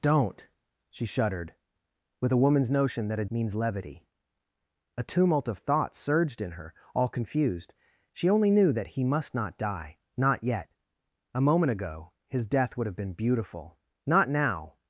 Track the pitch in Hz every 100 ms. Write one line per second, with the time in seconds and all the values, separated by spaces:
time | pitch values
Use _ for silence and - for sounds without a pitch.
0 | 147 151 110 - - _ _ _ _ -
1 | 113 - 107 92 82 _ _ _ _ _
2 | _ _ 127 123 139 147 120 139 139 -
3 | 104 107 104 117 113 104 113 98 82 73
4 | _ _ _ _ _ _ _ _ _ -
5 | - 180 185 151 123 98 - 151 131 -
6 | - 156 165 117 92 85 80 _ _ -
7 | 127 - 113 151 143 87 - _ _ _
8 | _ - 175 214 208 208 190 110 98 -
9 | 127 147 - 123 101 - 107 92 78 -
10 | _ - 135 131 120 107 - _ _ _
11 | _ _ _ 127 139 170 160 104 90 80
12 | 82 _ _ 131 107 135 127 - 110 95
13 | 98 87 113 123 104 85 73 _ _ _
14 | - 175 127 147 143 87 78 _